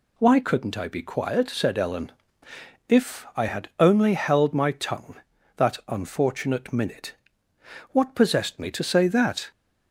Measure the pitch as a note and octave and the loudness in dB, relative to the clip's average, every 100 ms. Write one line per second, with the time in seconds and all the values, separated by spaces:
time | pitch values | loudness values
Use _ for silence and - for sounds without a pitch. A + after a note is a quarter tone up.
0 | _ _ A3+ C4 B3+ C3+ G#2 G#2 E2+ F2+ | _ _ 4 4 2 -2 -2 -8 -8 -8
1 | - - G2 F#3+ B3+ - C3 G#2 F2+ F2+ | -6 -6 -2 -2 -2 -2 -2 0 -4 -4
2 | - _ _ _ - - - _ - B3 | -10 _ _ _ -20 -20 -20 _ 2 2
3 | B3+ - - - G#2+ G#2 - - E3 G#3 | 2 -16 -12 -4 -4 -4 -10 4 6 6
4 | G#3+ F#3 - D3 D3 C#3+ C#3+ D3 - A2+ | 2 0 2 2 2 0 -2 -4 -8 -8
5 | - - _ _ _ - B2 - - G#2+ | -10 -20 _ _ _ 0 0 0 -10 -8
6 | F2+ - C3+ - C3+ B2+ - A#2+ G2 - | -6 -2 -2 -2 -4 -4 -4 -4 -4 -6
7 | - _ _ _ _ _ - - - C4 | -18 _ _ _ _ _ -20 -20 -2 -2
8 | C4 - G#3+ C3+ G#2 - - - E3 F3+ | 0 2 2 2 -2 -8 -10 -6 0 2
9 | F3+ A3+ G#3+ - - _ _ _ _ | 2 2 0 -2 -12 _ _ _ _